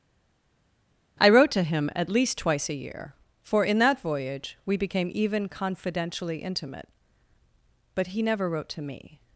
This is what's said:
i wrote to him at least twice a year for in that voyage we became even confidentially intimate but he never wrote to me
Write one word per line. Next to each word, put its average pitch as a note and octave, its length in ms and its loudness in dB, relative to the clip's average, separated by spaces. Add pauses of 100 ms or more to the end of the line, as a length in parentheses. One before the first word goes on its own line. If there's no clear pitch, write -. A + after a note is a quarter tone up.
(1200)
i G3+ 80 8
wrote B3+ 240 8
to G3 120 2
him D3+ 320 0
at E3+ 140 -2
least A#3 280 0
twice D3+ 320 -2
a D#3 60 -6
year C3 400 -12 (280)
for G#3 220 2
in G#3 140 2
that C4 220 4
voyage C#3 640 -6
we G3 120 0
became F#3 360 -2
even G#3 360 -2
confidentially F3 880 -6
intimate C#3+ 500 -10 (1040)
but F#3 140 -2
he G3+ 120 -4
never A3 280 0
wrote D#3 200 -4
to - 120 -10
me C#3+ 380 -12 (160)